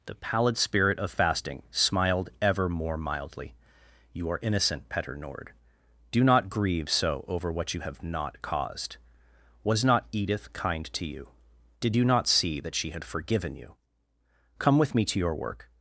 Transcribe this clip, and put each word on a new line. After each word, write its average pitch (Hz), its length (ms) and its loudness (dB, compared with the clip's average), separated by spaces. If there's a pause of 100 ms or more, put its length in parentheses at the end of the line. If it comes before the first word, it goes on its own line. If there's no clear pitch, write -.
The 101 80 -10
pallid 117 420 0
Spirit 98 420 2
of 98 120 -4
Fasting 78 600 0
smiled 92 580 2 (120)
ever 98 260 2
more 80 300 -2
mildly. 73 580 -8 (580)
"You 87 180 -4
are 85 100 -2
innocent, 101 480 0
Petter 73 260 -4
Nord. 71 380 -12 (580)
Do 120 120 4
not 127 260 6
grieve 92 400 0
so 76 380 0
over 87 240 -2
what 82 220 -4
you 85 80 -6
have 82 220 -10
not 82 380 -6
caused! - 560 -6 (680)
Was 110 220 2
not 123 260 4
Edith 104 420 -2
kind 82 400 -4
to - 120 -6
you? 69 240 -10 (500)
Did 117 180 0
you 120 100 4
not 123 220 4
see 78 340 0
that 80 140 -8
she - 160 -4
had 80 140 -8
forgiven 85 520 -2
you? 62 200 -16 (840)
Come 143 200 6
with 151 160 4
me 110 120 4
to - 120 -2
your 85 160 0
work! - 340 -8 (120)